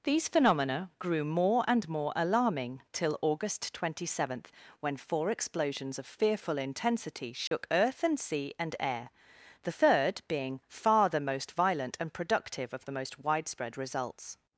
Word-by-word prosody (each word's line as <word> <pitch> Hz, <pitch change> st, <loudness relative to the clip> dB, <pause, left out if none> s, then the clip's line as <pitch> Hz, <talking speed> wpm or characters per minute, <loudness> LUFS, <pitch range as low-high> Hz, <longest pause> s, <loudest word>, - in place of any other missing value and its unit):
These 310 Hz, +2 st, +2 dB
phenomena 180 Hz, -, +4 dB
grew 170 Hz, -4 st, 0 dB
more 180 Hz, +10 st, +3 dB
and 235 Hz, -6 st, +3 dB
more 150 Hz, -2 st, -2 dB
alarming 170 Hz, -, +1 dB
till 155 Hz, -3 st, -1 dB
August 155 Hz, +7 st, -1 dB
twenty 170 Hz, 0 st, -4 dB
seventh, 130 Hz, -6 st, -3 dB, 0.3 s
when 145 Hz, -2 st, -2 dB
four 160 Hz, +6 st, -1 dB
explosions 140 Hz, -10 st, -2 dB
of 135 Hz, -, -10 dB
fearful 215 Hz, -8 st, 0 dB
intensity 140 Hz, -, -2 dB
shook 135 Hz, -, -3 dB
earth 235 Hz, -, +3 dB
and 315 Hz, -4 st, +3 dB
sea 145 Hz, -8 st, -4 dB
and 165 Hz, -2 st, -3 dB
air, -, -, -3 dB, 0.5 s
the -, -, -3 dB
third 290 Hz, -11 st, +5 dB
being 135 Hz, -4 st, -3 dB
"far 220 Hz, -3 st, +5 dB
the 155 Hz, -3 st, +1 dB
most 135 Hz, -1 st, -3 dB
violent 170 Hz, -8 st, +1 dB
and 165 Hz, -2 st, -5 dB
productive 175 Hz, -, -2 dB
of 130 Hz, -, -8 dB
the 140 Hz, -, -8 dB
most 130 Hz, 0 st, -6 dB
widespread 150 Hz, -5 st, -2 dB
results." 130 Hz, -2 st, -6 dB
155 Hz, 150 wpm, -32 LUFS, 135-200 Hz, 0.5 s, third